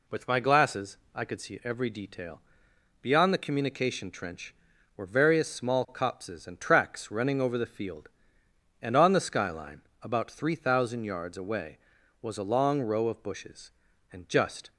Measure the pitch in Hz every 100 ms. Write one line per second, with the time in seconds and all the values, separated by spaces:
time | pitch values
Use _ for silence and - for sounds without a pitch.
0 | _ - - 127 123 143 143 101 98 -
1 | _ - 117 104 - 98 120 120 123 107
2 | 95 - 87 78 _ _ _ _ _ _
3 | 113 147 185 185 - 143 139 - 127 -
4 | 98 - 90 87 - _ _ _ _ -
5 | 92 117 151 160 - - 123 131 120 -
6 | 127 - - 82 - 87 - 160 98 -
7 | - 104 131 139 127 120 117 - 95 78
8 | - _ _ _ _ _ _ _ 120 131
9 | 175 190 - 127 98 80 73 73 _ _
10 | 113 117 107 - 151 165 131 127 120 120
11 | 107 90 87 90 95 110 78 - _ _
12 | _ _ 113 107 98 120 139 143 113 107
13 | 113 107 104 90 - - - _ _ _
14 | _ 92 87 143 101 - -